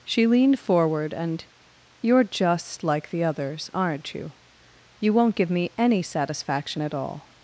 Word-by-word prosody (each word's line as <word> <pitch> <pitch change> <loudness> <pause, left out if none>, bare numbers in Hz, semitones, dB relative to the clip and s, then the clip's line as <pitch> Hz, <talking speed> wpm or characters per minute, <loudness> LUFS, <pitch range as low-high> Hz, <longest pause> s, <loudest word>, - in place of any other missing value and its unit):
She 230 -1 +2
leaned 260 +3 +5
forward 160 -7 +1
and. 165 0 -5 0.6
"You're 250 +2 +6
just 175 -6 -2
like 150 -2 -1
the 170 -1 -2
others, 155 -1 -4
aren't 170 -6 -3
you? - - -10 0.7
You 215 -2 +2
won't 230 -2 +4
give 185 -3 0
me 175 -1 0
any 230 -4 +3
satisfaction 150 -2 -4
at 150 0 -4
all." 135 - -7
170 Hz, 155 wpm, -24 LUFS, 155-215 Hz, 0.7 s, You're